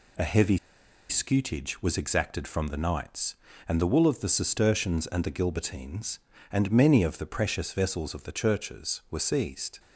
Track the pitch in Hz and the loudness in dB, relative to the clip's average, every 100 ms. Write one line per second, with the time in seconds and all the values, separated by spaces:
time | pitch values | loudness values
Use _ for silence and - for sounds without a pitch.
0 | _ - 82 107 98 92 _ _ _ _ | _ -4 2 4 4 2 _ _ _ _
1 | - - - 135 131 73 69 - 92 85 | -6 -6 0 0 0 -6 -8 -2 -2 0
2 | 76 87 80 - 69 - 76 73 85 78 | 0 -2 -2 -8 -6 -4 -2 -2 -2 -2
3 | - - - - - - - 82 90 135 | -6 -10 -10 -10 -20 -18 -2 0 4 4
4 | 165 127 98 - 90 - 107 104 95 82 | 4 2 -2 -2 -2 2 2 2 0 -2
5 | - 90 82 - 90 85 - 67 65 92 | 0 -2 -2 0 -2 -2 -6 -10 -10 -8
6 | - - _ - - 101 98 117 147 135 | -8 -12 _ -20 -4 -2 4 6 8 6
7 | 82 - - - 104 - 80 - 92 87 | 4 -2 -10 -4 -2 -2 -4 -2 -2 -2
8 | 78 76 - - 110 101 - - - - | -6 -8 -10 -2 0 0 -4 -12 -10 -10
9 | _ 78 - 147 82 65 - - _ | _ -6 -2 -2 -2 -6 -12 -14 _